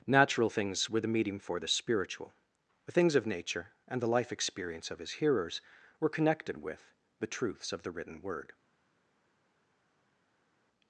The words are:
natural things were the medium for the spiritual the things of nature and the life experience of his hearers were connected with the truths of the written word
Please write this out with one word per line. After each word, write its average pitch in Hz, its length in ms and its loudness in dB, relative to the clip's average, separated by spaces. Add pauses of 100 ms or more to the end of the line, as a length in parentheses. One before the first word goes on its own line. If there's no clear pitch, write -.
natural 135 420 6
things 101 400 0
were 107 140 0
the 110 120 0
medium 104 240 2
for 87 220 -4
the 82 80 -6
spiritual - 640 -2 (540)
the - 60 -14
things 170 240 6
of 113 100 4
nature 87 460 -4 (140)
and 127 160 -4
the 117 60 0
life 117 240 2
experience 87 580 -6
of 80 80 -8
his 82 220 -10
hearers 113 400 0 (400)
were 156 80 0
connected 156 540 0
with 78 320 -12 (240)
the 107 80 -4
truths - 460 -6
of 90 100 -8
the 92 100 -8
written 82 280 -10
word 80 320 -8 (2250)